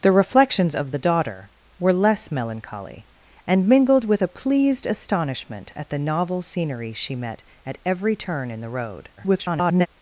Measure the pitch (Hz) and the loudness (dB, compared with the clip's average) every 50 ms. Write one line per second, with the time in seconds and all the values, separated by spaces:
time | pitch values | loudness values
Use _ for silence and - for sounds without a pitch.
0 | - 196 185 196 185 - - 262 269 262 - - 180 165 143 - 143 135 131 143 | 4 6 6 6 4 4 4 4 4 4 4 2 2 0 0 -2 -4 -4 -6 -2
1 | - 175 170 165 156 117 95 95 98 - _ _ _ _ _ - 175 185 180 180 | 0 0 2 2 0 -2 -6 -12 -16 -20 _ _ _ _ _ 0 0 2 2 4
2 | 202 214 214 202 - - 151 135 117 113 110 113 - - - 101 98 - - - | 2 2 2 2 -2 -4 -2 -4 -4 -4 -6 -8 -10 -12 -12 -12 -12 -12 -14 -18
3 | - _ _ _ _ _ _ _ _ - 185 190 185 202 254 269 269 247 269 262 | -20 _ _ _ _ _ _ _ _ 0 2 2 4 6 6 6 6 6 4 4
4 | 226 208 214 - 196 175 _ - - 262 277 277 277 277 269 254 - - 208 - | 4 2 2 2 0 -4 _ -6 -2 0 2 2 4 2 2 0 -2 -4 -4 -4
5 | - - 208 175 160 139 131 - - - 117 101 90 - - - 151 _ - 143 | -2 -2 -2 0 0 -2 -4 -6 -8 -10 -12 -12 -12 -12 -12 -12 -8 _ -4 -4
6 | 147 156 156 165 180 170 180 180 175 - - 180 165 151 131 117 117 113 110 - | -2 -2 0 -2 -2 -2 -4 -4 -2 -2 0 0 -2 -4 -4 -6 -8 -8 -8 -8
7 | - - 139 123 123 117 110 - - - - _ _ 131 139 - _ 185 185 180 | -8 -6 -6 -6 -6 -8 -10 -12 -16 -20 -20 _ _ -12 -12 -6 _ -4 -4 0
8 | 196 220 220 208 - - 170 143 131 123 113 110 117 113 120 127 120 110 95 76 | 0 -2 -2 -2 -4 -6 -4 -4 -4 -6 -8 -8 -8 -8 -6 -6 -6 -6 -8 -12
9 | - - _ - - 190 190 - - 180 170 147 175 175 175 180 180 - _ _ | -16 -18 _ -6 0 0 0 0 0 -4 -2 0 2 2 4 4 2 2 _ _